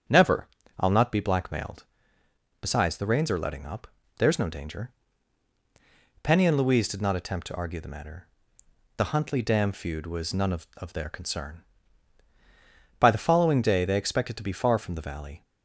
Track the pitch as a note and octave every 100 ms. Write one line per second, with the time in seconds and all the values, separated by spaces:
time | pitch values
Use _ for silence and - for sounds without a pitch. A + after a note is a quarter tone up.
0 | _ D3 F#3 - - _ _ - F#2 G#2
1 | A#2+ G#2 G2 F#2 - D#2 - - _ _
2 | _ _ _ _ _ _ - B2 F2 -
3 | G2+ B2+ D#3 F2+ D2+ D2 D2 G2 - _
4 | _ - B2 E3+ F#2 D#2 D2+ - - _
5 | _ _ _ _ _ _ _ _ _ _
6 | _ _ - E3+ F3+ D3 C3 B2+ G#2 G2
7 | G2+ F#2 - F2+ - - E2+ E2 D2+ D2
8 | D2+ E2 - _ _ _ _ _ _ -
9 | G2+ D3+ D3+ C3+ A2+ G#2+ G2+ F#2 F2 D#2
10 | D#2+ E2+ D#2+ F#2+ G2 E2+ - - F#2 E2
11 | D#2 - E2+ F2 C#2+ E2 _ _ _ _
12 | _ _ _ _ _ _ _ _ _ _
13 | A#2+ G#2+ - E3+ E3 C#3 A2 F#2 F2+ G2
14 | - - B2 A2 G2+ F#2 B2 A2+ - E2
15 | D2 D2 C#2+ D2 _ _